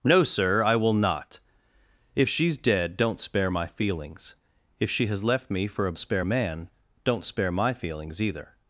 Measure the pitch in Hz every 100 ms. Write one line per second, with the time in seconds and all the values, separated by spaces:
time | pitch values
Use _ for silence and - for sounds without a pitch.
0 | 127 185 156 - 92 101 107 117 113 107
1 | 101 76 - - _ _ _ _ _ _
2 | _ - 131 - 170 147 123 95 85 92
3 | 117 92 - 101 95 90 85 - 104 85
4 | 73 82 - - _ _ _ _ 110 -
5 | 110 101 110 127 - 95 101 - 98 85
6 | - 98 90 123 101 80 87 _ _ _
7 | - 113 - - 95 90 117 127 85 78
8 | 78 92 107 78 - _